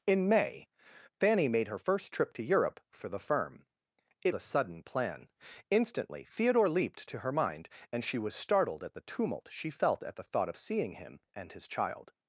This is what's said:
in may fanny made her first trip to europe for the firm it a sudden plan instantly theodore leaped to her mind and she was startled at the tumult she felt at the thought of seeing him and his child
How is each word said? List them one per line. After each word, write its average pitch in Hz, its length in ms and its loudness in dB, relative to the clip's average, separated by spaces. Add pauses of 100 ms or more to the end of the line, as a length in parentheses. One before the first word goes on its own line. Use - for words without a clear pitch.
in 190 200 4
may 196 400 2 (520)
fanny 196 280 4
made 113 200 2
her 104 100 -6
first - 340 -2
trip - 220 0
to 117 100 -6
europe 123 360 2 (100)
for - 180 -12
the 95 120 -6
firm 87 480 -2 (560)
it 175 120 2
a - 160 -4
sudden 90 360 -2
plan - 440 -4 (440)
instantly 196 520 0
theodore 233 460 4
leaped 156 380 0
to 160 120 -8
her 131 120 -2
mind 90 360 -2 (240)
and 120 140 -2
she 123 140 -2
was 107 160 -4
startled 107 480 0
at 85 100 -10
the - 80 -12
tumult - 500 -4
she 156 200 -6
felt 139 320 0
at - 140 -10
the - 120 -14
thought 95 200 0
of - 80 -8
seeing 123 400 -4
him 73 240 -16 (140)
and 92 200 -12
his - 120 -12
child - 460 -4 (160)